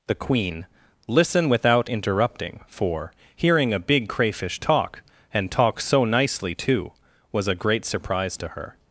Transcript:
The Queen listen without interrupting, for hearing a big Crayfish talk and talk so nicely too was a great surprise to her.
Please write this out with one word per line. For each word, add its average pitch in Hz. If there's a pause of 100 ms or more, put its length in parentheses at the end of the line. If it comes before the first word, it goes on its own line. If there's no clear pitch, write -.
The 104
Queen 95 (420)
listen 165
without 120
interrupting, 104
for 80 (220)
hearing 156
a 98
big 120
Crayfish 107
talk 127 (300)
and 95
talk 117
so 135
nicely 110
too 98 (400)
was 101
a 98
great 107
surprise 92
to 82
her. - (140)